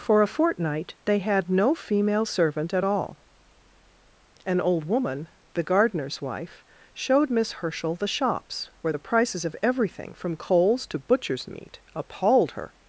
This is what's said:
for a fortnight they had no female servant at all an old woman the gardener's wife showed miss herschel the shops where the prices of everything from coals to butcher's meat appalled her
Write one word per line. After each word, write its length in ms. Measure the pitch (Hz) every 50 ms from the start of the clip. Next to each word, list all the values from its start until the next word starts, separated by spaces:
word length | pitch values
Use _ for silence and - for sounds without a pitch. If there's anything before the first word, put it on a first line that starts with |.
for 220 | - - 214 214 208
a 40 |
fortnight 680 | 202 - - 311 339 - - 170 156 147 156 156 - - _ _
they 140 | - 208 202
had 280 | 180 214 202 190 180
no 280 | 175 185 185 196 254 330
female 500 | - - - 208 202 208 208 208 214 220
servant 480 | - - - 170 156 147 151 156 170
at 140 | - 185 190
all 340 | 196 208 190 131 - - _ _ _ _ _ _ _ _ _ _ _ _ _ _ _ _ _ _ _ _ _ _ _ _ _ _
an 140 | 196 180 180
old 240 | 151 180 180 165 151
woman 440 | 156 208 262 254 147 131 139 160 - _ _ _ _ _
the 100 | 170 156
gardener's 580 | - 180 196 220 233 - 160 135 143 - -
wife 420 | 147 131 110 95 160 - - - _ _ _ - - _ _
showed 380 | - - - 262 285 302 262
miss 200 | 247 226 220 -
herschel 440 | - - - 160 160 - - 160 170
the 120 | 170 202 202
shops 640 | - - 277 247 151 - - _ - - - - _ _
where 140 | - 160
the 80 | 156 143
prices 460 | - - 233 226 233 - - 175 156
of 100 | 160 151 - -
everything 500 | 240 254 262 226 - - - - - -
from 220 | - - 175 165
coals 500 | - - - 190 175 175 196 240 254 -
to 120 | - - 143
butcher's 480 | - - 247 262 - - 135 127 -
meat 320 | - - - - - - - _ _ _
appalled 560 | 160 160 _ - - 185 202 254 254 175 131
her 240 | - - - - _ _ _